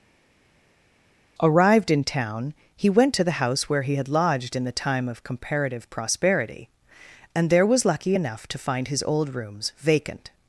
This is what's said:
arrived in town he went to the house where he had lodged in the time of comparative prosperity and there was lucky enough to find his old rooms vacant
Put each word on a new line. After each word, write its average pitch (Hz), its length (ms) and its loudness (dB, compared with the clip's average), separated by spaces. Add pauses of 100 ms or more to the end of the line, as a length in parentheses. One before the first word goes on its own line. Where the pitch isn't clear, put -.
(1400)
arrived 180 480 4
in 139 120 4
town 120 520 -4 (200)
he - 140 2
went 247 240 4
to 185 100 0
the 170 160 0
house 135 300 -2
where 143 140 0
he 139 120 -2
had 135 140 -4
lodged 147 460 0
in 127 80 -2
the 127 80 -4
time 131 360 -4
of 117 160 -10
comparative 131 680 -6
prosperity 135 760 -2 (680)
and 165 160 2
there 175 140 6
was 247 200 2
lucky 185 300 0
enough 147 340 -4
to - 120 -10
find 127 280 -4
his 135 160 -4
old 151 320 -2
rooms 107 460 -8
vacant - 500 -2 (180)